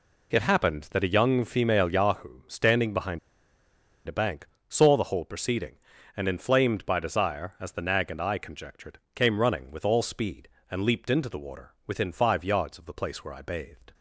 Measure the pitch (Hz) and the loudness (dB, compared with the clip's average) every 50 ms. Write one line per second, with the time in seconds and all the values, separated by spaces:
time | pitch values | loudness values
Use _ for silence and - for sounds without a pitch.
0 | _ _ _ _ _ _ - 113 104 - 202 185 - 87 78 73 - - - 98 | _ _ _ _ _ _ 0 2 4 4 2 4 4 2 0 -2 -10 -2 0 0
1 | 92 90 92 104 113 131 131 123 120 - - 127 117 113 110 101 92 87 85 92 | 0 4 4 4 4 6 4 2 0 0 0 0 2 4 4 4 4 4 2 2
2 | 101 104 92 - - 67 64 65 - - - - - 113 117 120 120 107 101 95 | 2 2 2 -2 -8 -18 -18 -20 -18 -16 -6 2 4 4 4 4 2 0 -2 -4
3 | - 95 87 82 _ _ _ _ _ _ _ _ _ _ _ _ _ _ _ _ | -4 -2 -6 -6 _ _ _ _ _ _ _ _ _ _ _ _ _ _ _ _
4 | _ 87 80 - 110 104 80 73 - _ _ _ _ _ - - 151 151 143 120 | _ -6 -2 -2 -2 -2 -4 -8 -14 _ _ _ _ _ 4 6 8 8 8 6
5 | - - 101 87 76 _ - - - - 120 110 80 60 - _ _ _ - - | 2 -2 -2 -4 -4 _ -10 -6 -4 -2 -2 -2 -4 -8 -12 _ _ _ -20 -20
6 | - - _ - 98 95 92 87 - - 131 131 135 120 113 95 - - 92 87 | -20 -16 _ -4 -2 -2 -2 -2 0 2 4 4 4 2 0 -2 -2 -2 -2 -2
7 | 80 82 - 110 98 85 76 73 82 92 _ _ 95 90 _ - 87 90 95 98 | -2 -2 -2 0 0 0 -2 -6 -10 -12 _ _ -12 -8 _ -6 -4 0 0 0
8 | 90 - 82 78 85 98 104 - - - 78 - 78 71 _ - - 76 - - | -2 -4 -6 -6 -4 -4 -4 -4 -6 -12 -14 -14 -14 -16 _ -16 -18 -18 -18 -20
9 | _ _ _ - 127 117 104 101 113 123 101 69 65 67 71 80 - 101 113 120 | _ _ _ 2 2 2 4 2 2 2 0 -2 -8 -12 -12 -4 0 2 2 2
10 | 113 - - - 113 98 71 - - _ _ _ _ _ - 92 98 117 120 - | 0 -2 -6 -6 -6 -6 -6 -10 -18 _ _ _ _ _ -6 -2 0 0 0 -2
11 | - - 123 151 135 113 - 78 71 69 67 69 - - _ _ _ - 104 - | 0 0 0 0 0 -4 -8 -8 -10 -10 -12 -14 -16 -20 _ _ _ -8 -4 -4
12 | 104 90 85 - 120 113 101 85 82 95 104 98 82 67 - - 80 87 85 - | -4 -4 0 0 2 2 2 0 0 0 0 0 0 -4 -8 -16 -16 -16 -8 -6
13 | 98 80 - - - 78 69 69 69 - 87 82 71 - - - - - - _ | -6 -6 -6 -10 -12 -12 -12 -12 -8 -8 -8 -8 -8 -10 -16 -20 -20 -20 -20 _